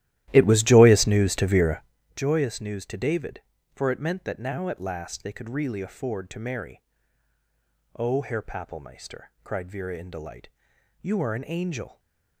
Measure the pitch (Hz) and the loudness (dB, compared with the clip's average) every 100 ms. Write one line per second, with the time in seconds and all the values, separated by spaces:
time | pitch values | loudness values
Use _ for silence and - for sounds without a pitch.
0 | _ _ _ 135 98 110 110 120 117 104 | _ _ _ 4 6 4 8 10 10 10
1 | - 104 98 - 95 95 82 76 _ _ | 6 4 2 0 2 4 4 0 _ _
2 | _ - 135 160 131 - 107 101 - 98 | _ -6 -2 0 -2 -6 -8 -8 -10 -6
3 | 127 165 - - _ _ _ - 135 127 | -4 -4 -6 -14 _ _ _ -4 -2 -2
4 | 151 190 - - 123 156 185 - 92 87 | -4 -6 -8 -8 -6 -6 -6 -6 -6 -8
5 | 85 - 101 - 113 135 143 104 92 - | -10 -10 -10 -10 -8 -6 -4 -6 -8 -8
6 | 131 101 92 113 117 127 76 - _ _ | -6 -6 -8 -10 -8 -8 -10 -16 _ _
7 | _ _ _ _ _ _ _ _ _ - | _ _ _ _ _ _ _ _ _ -8
8 | 120 131 135 113 - 95 87 80 67 65 | -4 -2 -4 -8 -6 -12 -10 -12 -14 -18
9 | - - - _ - 98 90 98 92 87 | -16 -16 -18 _ -8 -8 -8 -8 -8 -8
10 | 90 85 78 60 - _ _ _ _ _ | -10 -12 -12 -16 -20 _ _ _ _ _
11 | 170 208 127 110 - 170 180 135 - - | -6 -2 -2 -4 -6 -6 -4 -6 -10 -16
12 | _ _ _ _ | _ _ _ _